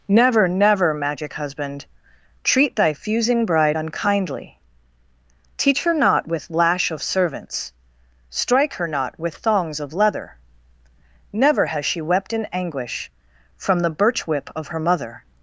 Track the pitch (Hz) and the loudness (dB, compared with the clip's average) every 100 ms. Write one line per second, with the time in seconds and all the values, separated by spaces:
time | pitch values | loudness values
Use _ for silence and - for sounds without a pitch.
0 | - 208 254 226 185 185 208 202 170 151 | 4 4 6 4 2 4 4 4 2 0
1 | 147 147 147 - 147 147 143 143 - - | -4 -4 -8 -6 -8 -6 -8 -8 -12 -20
2 | _ _ _ _ - 254 285 - 170 147 | _ _ _ _ 0 2 2 2 2 0
3 | - 226 226 233 214 160 151 156 156 - | -2 0 2 0 2 4 4 2 -4 -2
4 | 196 202 180 131 - _ _ _ _ _ | 0 0 -2 -6 -10 _ _ _ _ _
5 | _ _ _ _ _ - 277 269 339 320 | _ _ _ _ _ -2 0 0 0 2
6 | 226 151 - 170 - 165 170 180 - 151 | 2 2 0 -6 -2 0 2 2 -2 -4
7 | - 190 175 131 92 - - _ _ _ | -4 0 0 -2 -10 -10 -10 _ _ _
8 | _ _ _ - - 254 294 - 165 147 | _ _ _ -8 0 2 2 -2 -4 -2
9 | 131 - 165 - 226 208 165 147 143 160 | -4 -4 -8 -2 0 0 0 -6 -6 0
10 | 208 151 87 - _ - _ _ _ _ | 0 0 -10 -18 _ -20 _ _ _ _
11 | _ _ _ 202 277 240 156 156 - 175 | _ _ _ 2 4 4 0 0 -4 -4
12 | 156 180 - 226 220 185 180 143 120 - | 0 0 0 -4 -2 -4 -4 -4 -6 -8
13 | - _ _ _ _ _ - 180 170 156 | -12 _ _ _ _ _ 0 0 0 2
14 | 214 - - 147 - 156 151 160 160 175 | 0 0 -4 -4 -4 -10 -6 -4 0 0
15 | 117 117 _ _ | -2 -10 _ _